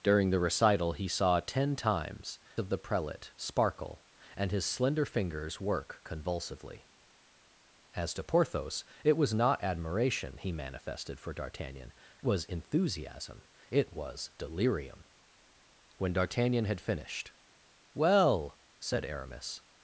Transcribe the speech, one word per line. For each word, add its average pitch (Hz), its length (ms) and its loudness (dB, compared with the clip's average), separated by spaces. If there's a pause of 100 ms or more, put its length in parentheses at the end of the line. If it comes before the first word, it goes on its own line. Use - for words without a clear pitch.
During 101 280 6
the 92 80 4
recital 87 540 4
he 90 140 -4
saw, 90 320 4
ten 139 360 0
times, 98 640 -2 (200)
of 98 100 -4
the 98 100 0
prelate - 560 -4
sparkle, - 720 -2 (320)
and 98 140 0
his 92 140 0
slender 147 420 0
fingers 78 520 -4
work 95 460 -2
convulsively. 85 800 -6 (1080)
As 85 200 -4
to - 80 -6
Porthos, 80 600 0 (180)
it 151 140 6
was 131 160 2
not 120 300 2
admiration 85 760 -2
he 90 160 -4
manifested 69 680 -8
for - 140 -8
D'Artagnan; 67 600 -10 (300)
was 101 200 2
enthusiasm, 92 1000 -4 (260)
it 131 240 0
was 71 440 -8
delirium. 82 680 -2 (920)
When 92 140 0
D'Artagnan 117 540 2
had 98 160 0
finished, - 500 -4 (640)
"Well!" 147 640 4 (220)
said - 260 -2
Aramis. 65 560 -8 (220)